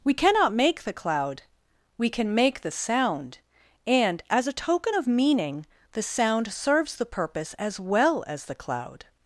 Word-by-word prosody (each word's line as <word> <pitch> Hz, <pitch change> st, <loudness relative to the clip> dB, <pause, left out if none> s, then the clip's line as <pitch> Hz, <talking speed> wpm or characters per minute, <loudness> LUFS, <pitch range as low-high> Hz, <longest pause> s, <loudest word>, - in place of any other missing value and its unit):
We 280 Hz, 0 st, +3 dB
cannot 385 Hz, -, +5 dB
make 285 Hz, +9 st, +2 dB
the 205 Hz, -, -5 dB
cloud; 140 Hz, -6 st, -3 dB, 0.5 s
we 235 Hz, -1 st, +1 dB
can 225 Hz, -2 st, -2 dB
make 250 Hz, +4 st, +3 dB
the 165 Hz, -, -5 dB
sound, 210 Hz, -, -1 dB, 0.5 s
and 220 Hz, -8 st, +3 dB
as 255 Hz, +2 st, +2 dB
a 285 Hz, -, -2 dB
token 350 Hz, -, -1 dB
of 375 Hz, -9 st, -1 dB
meaning 245 Hz, -, +2 dB, 0.3 s
the 220 Hz, -, -4 dB
sound 225 Hz, -2 st, 0 dB
serves 300 Hz, +7 st, +1 dB
the 240 Hz, -, -3 dB
purpose 160 Hz, -6 st, -6 dB
as 210 Hz, -2 st, -6 dB
well 240 Hz, -, +3 dB
as 150 Hz, -1 st, -8 dB
the 140 Hz, -, -9 dB
cloud. 120 Hz, -1 st, -8 dB
230 Hz, 170 wpm, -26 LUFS, 165-270 Hz, 0.5 s, cannot